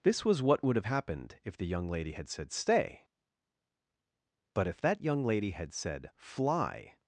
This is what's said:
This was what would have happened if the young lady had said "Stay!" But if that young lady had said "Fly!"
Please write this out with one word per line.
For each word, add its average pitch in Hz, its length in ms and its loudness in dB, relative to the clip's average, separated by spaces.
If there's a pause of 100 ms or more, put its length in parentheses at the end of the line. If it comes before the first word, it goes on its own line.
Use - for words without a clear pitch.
This - 220 2
was 196 160 4
what 135 220 4
would 127 120 4
have 104 120 2
happened 95 580 -4
if 98 140 -10
the 92 100 -2
young 87 220 0
lady 80 240 -2
had - 160 -10
said 76 240 -10
"Stay!" - 540 0 (1500)
But 95 120 2
if 87 140 -4
that 156 200 2
young 147 240 0
lady 104 260 2
had 80 220 -8
said 71 420 -6
"Fly!" - 800 -2 (120)